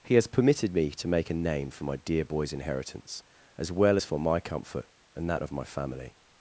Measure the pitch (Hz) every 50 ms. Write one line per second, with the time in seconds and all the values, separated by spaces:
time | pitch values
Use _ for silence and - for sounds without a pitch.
0 | _ - 123 117 110 - - - 120 139 147 - - 98 87 90 78 73 71 -
1 | - 85 87 85 82 - 85 82 82 85 78 71 69 67 - - 73 71 69 67
2 | - - 82 80 78 - 78 76 76 73 73 69 67 76 69 65 65 - - -
3 | - - - - - _ _ - - _ _ - 82 80 87 90 101 101 101 98
4 | - - 78 73 78 82 82 85 - - 82 71 - - - 65 - _ _ _
5 | _ _ _ 73 82 85 85 - - 73 71 69 64 - - 78 69 67 65 65
6 | 64 - - _ _ _ _ _